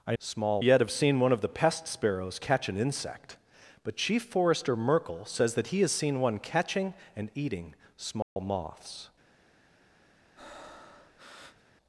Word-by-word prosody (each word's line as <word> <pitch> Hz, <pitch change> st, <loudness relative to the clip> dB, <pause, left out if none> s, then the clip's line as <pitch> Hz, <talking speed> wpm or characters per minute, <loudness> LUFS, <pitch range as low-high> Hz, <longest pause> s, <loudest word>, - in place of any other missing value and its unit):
I 115 Hz, -, 0 dB
small 105 Hz, -2 st, -2 dB
yet 130 Hz, +4 st, +7 dB
have 115 Hz, -3 st, +2 dB
seen 140 Hz, 0 st, +3 dB
one 125 Hz, 0 st, +5 dB
of 120 Hz, -, +2 dB
the -, -, 0 dB
pest 160 Hz, 0 st, +1 dB
sparrows 95 Hz, -, -2 dB
catch 135 Hz, -2 st, +1 dB
an -, -, -4 dB
insect, 135 Hz, +6 st, -4 dB, 0.5 s
but -, -, -7 dB
Chief 230 Hz, +4 st, +1 dB
Forester 180 Hz, -, +2 dB
Merkel 115 Hz, -, 0 dB
says 115 Hz, 0 st, 0 dB
that 115 Hz, -2 st, -1 dB
he 185 Hz, +8 st, -2 dB
has 190 Hz, -5 st, +4 dB
seen 145 Hz, -4 st, 0 dB
one 120 Hz, -5 st, +1 dB
catching 180 Hz, -, -1 dB, 0.2 s
and 105 Hz, 0 st, -7 dB
eating 95 Hz, -, -6 dB, 0.2 s
small 95 Hz, -, -6 dB
moths. 95 Hz, -4 st, -7 dB
130 Hz, 140 wpm, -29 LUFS, 105-160 Hz, 0.5 s, yet